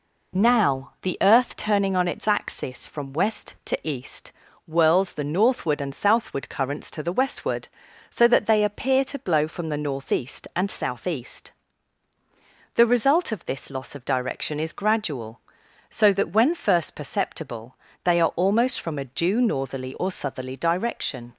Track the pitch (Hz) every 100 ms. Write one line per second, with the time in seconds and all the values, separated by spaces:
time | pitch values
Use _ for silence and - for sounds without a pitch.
0 | _ _ _ 180 226 240 165 135 131 _
1 | 180 - 190 233 247 - 214 202 196 185
2 | 175 190 - 208 - - 131 - - -
3 | 139 139 208 - - - - - 160 131
4 | - - - _ _ _ - 160 160 175
5 | 190 - 147 165 226 247 165 147 139 -
6 | 202 233 - 143 - - 131 147 - -
7 | 151 185 262 - 135 120 - _ - -
8 | - - 240 233 214 214 208 - 262 262
9 | 269 269 - 160 156 - 160 147 147 135
10 | - 190 123 - - - 196 - 139 123
11 | 185 147 117 - - _ _ _ _ _
12 | _ _ _ _ _ _ _ - 233 240
13 | 269 330 - 202 - 139 - 135 - 135
14 | - 131 123 - - 151 156 - 208 220
15 | - 131 110 117 _ _ _ _ _ -
16 | 208 196 180 190 262 339 - 175 - -
17 | 143 - - - 139 113 120 _ _ _
18 | - 175 165 - 190 214 254 - - 147
19 | 135 - 170 220 240 139 135 131 131 -
20 | 190 - 139 - 127 135 165 180 233 -
21 | - 127 120